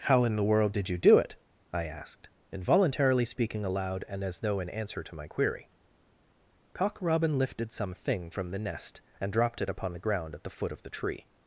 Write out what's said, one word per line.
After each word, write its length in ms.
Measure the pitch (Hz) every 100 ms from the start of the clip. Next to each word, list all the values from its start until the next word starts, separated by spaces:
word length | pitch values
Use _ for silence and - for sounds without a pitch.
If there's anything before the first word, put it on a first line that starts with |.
How 180 | - 131
in 120 | 120
the 80 | 107
world 280 | 104 107 107
did 180 | 104 92
you 80 | 87
do 200 | 196 190
it?" 180 | - - _ _ _
I 140 | 87
asked, 440 | 82 76 - - - _ _
involuntarily 760 | 92 92 175 165 - 135 127
speaking 400 | 117 - 113 107
aloud, 380 | 104 95 95 95 -
and 160 | 98
as 160 | 98 90
though 200 | 107 101
in 100 | 87
answer 340 | - - -
to 120 | 80
my 120 | 78
query, 460 | 76 - 120 - - _ _ _ _ _ _ _ _ _ _
Cock 280 | - 208 -
robin 380 | 175 160 160 143
lifted 340 | 131 - 113
some 200 | - 98
thing 380 | 92 - 101 85
from 200 | 101 90
the 80 | 98
nest 420 | 107 80 - - _ _
and 120 | 101
dropped 300 | 104 117 -
it 80 | -
upon 240 | - 92
the 60 | 87
ground 360 | 110 98 80 78
at 80 |
the 60 | 92
foot 220 | - 90
of 120 | 78
the 60 | -
tree. 380 | - 98 71 _ _